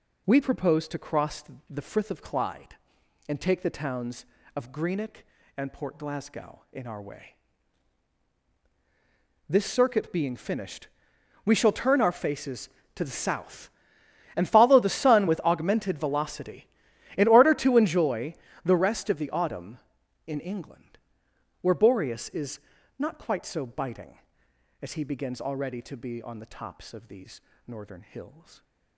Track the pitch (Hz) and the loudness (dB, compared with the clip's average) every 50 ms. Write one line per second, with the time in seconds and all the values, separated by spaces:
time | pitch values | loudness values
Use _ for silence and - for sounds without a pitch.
0 | _ _ _ _ _ - 226 285 277 - 233 - 185 180 160 160 160 - - 160 | _ _ _ _ _ 4 4 4 4 2 -2 2 2 2 2 2 0 -4 -10 -10
1 | - - - 151 147 151 - - - - 131 127 _ _ 139 143 - - - 214 | -6 -2 -2 0 0 -2 -6 -12 -16 -18 -20 -20 _ _ -10 -10 -10 -2 -4 -4
2 | 208 - 170 - - - - 135 117 95 85 - - _ - _ _ _ _ _ | -2 -2 -8 -10 -8 -6 -4 -2 -2 -4 -6 -12 -20 _ -20 _ _ _ _ _
3 | _ _ _ _ _ - 151 139 - 185 185 180 - 170 - - 147 139 127 123 | _ _ _ _ _ -8 -8 -4 0 -2 -2 0 -2 -6 -6 -4 -6 -6 -6 -6
4 | 123 120 123 - - _ _ _ _ - _ 143 120 123 127 147 160 175 185 202 | -6 -8 -10 -10 -16 _ _ _ _ -10 _ -10 -10 -10 -8 -6 -4 -4 -4 -4
5 | 220 214 - - _ _ _ _ _ _ _ - 139 135 - - 151 135 - 156 | -6 -8 -12 -20 _ _ _ _ _ _ _ -10 -10 -10 -8 -8 -10 -10 -8 -8
6 | 151 147 143 143 135 - - - 82 82 - - _ _ - - 120 120 110 104 | -8 -8 -8 -8 -10 -10 -14 -16 -16 -16 -20 -20 _ _ -16 -14 -12 -10 -12 -12
7 | 101 104 107 101 - - _ _ _ _ _ _ _ _ _ _ _ _ _ _ | -12 -14 -16 -16 -20 -20 _ _ _ _ _ _ _ _ _ _ _ _ _ _
8 | _ _ _ _ _ _ _ _ _ _ _ _ _ _ _ _ _ _ _ _ | _ _ _ _ _ _ _ _ _ _ _ _ _ _ _ _ _ _ _ _
9 | _ _ _ _ _ _ _ _ _ - 147 202 - - - - 247 254 254 226 | _ _ _ _ _ _ _ _ _ 0 0 0 0 2 2 2 2 2 2 -4
10 | 220 - - 170 147 131 123 - - - 180 123 98 - - - - - _ _ | -4 -2 -2 -2 -2 -2 -4 -8 -6 -6 -6 -6 -6 -10 -14 -18 -18 -20 _ _
11 | _ _ _ _ _ _ _ _ _ 202 226 - - 220 - - - 254 277 277 | _ _ _ _ _ _ _ _ _ 2 2 6 4 2 2 2 0 2 4 4
12 | 233 180 175 - - 151 147 - - 143 127 117 - - _ _ _ _ _ - | 4 2 0 0 -4 -4 -4 -4 -6 -8 -8 -10 -12 -18 _ _ _ _ _ -6
13 | 170 135 - - - 196 156 110 - - - - - - _ _ _ _ _ _ | -6 -6 -6 -6 -4 -4 -4 -4 -6 -14 -20 -20 -20 -20 _ _ _ _ _ _
14 | _ _ _ _ _ - - - 180 - - 214 233 247 277 247 190 190 - - | _ _ _ _ _ -6 -2 -2 -2 6 8 8 10 10 8 8 8 4 -2 2
15 | - 269 233 208 202 160 160 - - 165 175 156 175 180 214 226 - 196 170 143 | 6 6 6 8 6 4 2 2 2 0 0 2 0 0 0 0 0 -4 -4 -2
16 | 160 143 139 147 151 - - - 135 - 101 - - _ _ _ _ _ _ _ | -2 -2 -2 -2 -2 -4 -8 -12 -12 -12 -14 -16 -20 _ _ _ _ _ _ _
17 | _ - - - 202 220 226 240 254 311 311 - - 262 247 240 220 170 151 180 | _ -10 0 2 4 8 10 10 10 8 4 4 2 4 6 6 6 6 4 2
18 | 165 143 120 110 123 156 170 - _ _ - - _ 165 185 170 175 202 226 - | 2 2 0 -4 -6 -8 -10 -14 _ _ -20 -6 _ 2 2 4 4 0 0 -4
19 | - - 175 143 - - - 170 180 151 113 90 87 98 123 127 _ _ _ _ | -2 -4 -2 -2 -2 -4 -2 -2 -2 -2 -4 -8 -12 -14 -18 -20 _ _ _ _
20 | _ _ _ _ _ - 151 147 - 175 208 202 160 - - - _ _ - _ | _ _ _ _ _ -8 -8 -8 -6 -6 -8 -8 -10 -12 -18 -20 _ _ -20 _
21 | _ _ _ _ _ _ _ _ _ _ _ _ - 180 175 - 208 233 262 226 | _ _ _ _ _ _ _ _ _ _ _ _ 0 0 2 6 4 4 4 4
22 | 160 127 117 117 - - - 156 147 131 - - _ _ _ _ _ _ _ - | -2 -2 -4 -6 -10 -8 -6 -6 -6 -6 -10 -16 _ _ _ _ _ _ _ -8
23 | 269 320 - - - - 214 175 - - - 165 135 120 - - 139 131 113 - | -8 -8 -8 -10 -6 -4 -4 -4 -4 -8 -8 -6 -8 -6 -6 -6 -6 -6 -8 -10
24 | 87 71 - - _ _ _ _ _ _ _ _ _ _ _ _ - 131 - 165 | -14 -18 -20 -20 _ _ _ _ _ _ _ _ _ _ _ _ -14 -10 -8 -8
25 | 147 131 143 120 139 127 127 120 - 139 139 135 139 131 127 120 - - 143 120 | -6 -6 -6 -6 -6 -8 -6 -6 -6 -6 -4 -4 -4 -6 -6 -10 -10 -10 -14 -10
26 | 127 123 120 117 110 117 117 107 113 _ - - 117 98 - - - - - 110 | -8 -8 -8 -8 -10 -10 -12 -12 -14 _ -14 -12 -12 -12 -12 -16 -18 -16 -16 -16
27 | 113 113 - 95 - - - - _ _ _ _ _ - 120 110 104 - 98 87 | -16 -16 -18 -18 -18 -18 -20 -20 _ _ _ _ _ -14 -14 -14 -14 -14 -16 -18
28 | - _ - 120 87 98 139 160 170 _ - - _ _ _ _ _ _ _ | -18 _ -14 -14 -14 -14 -18 -20 _ _ -20 -20 _ _ _ _ _ _ _